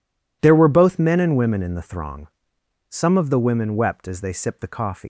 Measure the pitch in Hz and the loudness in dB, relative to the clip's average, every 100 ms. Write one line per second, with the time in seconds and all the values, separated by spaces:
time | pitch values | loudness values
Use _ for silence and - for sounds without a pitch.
0 | _ _ _ _ 151 160 160 151 185 - | _ _ _ _ 4 6 6 6 4 2
1 | 160 175 175 135 117 101 90 87 - 90 | 0 2 0 0 0 -2 -4 -8 -8 -10
2 | 76 69 76 _ _ _ _ _ _ - | -10 -12 -20 _ _ _ _ _ _ -4
3 | 170 190 147 131 120 117 107 107 110 - | 0 0 0 0 0 -2 -2 -2 -2 -4
4 | - 90 95 90 123 - 110 - 107 90 | -10 -8 -8 -8 -10 -10 -14 -8 -8 -8